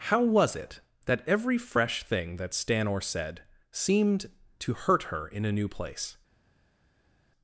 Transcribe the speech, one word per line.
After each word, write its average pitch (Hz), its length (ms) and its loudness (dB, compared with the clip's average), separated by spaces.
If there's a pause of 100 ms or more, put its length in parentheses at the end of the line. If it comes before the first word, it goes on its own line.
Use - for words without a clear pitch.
How 233 180 4
was 214 320 4
it - 240 -10 (260)
that 123 220 0
every 233 320 0
fresh 117 440 -2
thing 87 340 -4
that 90 160 -6
Stanor 107 500 0
said 82 400 -6 (280)
seemed 202 600 2 (260)
to - 160 -4
hurt - 300 2
her 78 240 -6
in 104 180 -4
a 107 60 0
new 104 160 0
place? - 500 -10 (1300)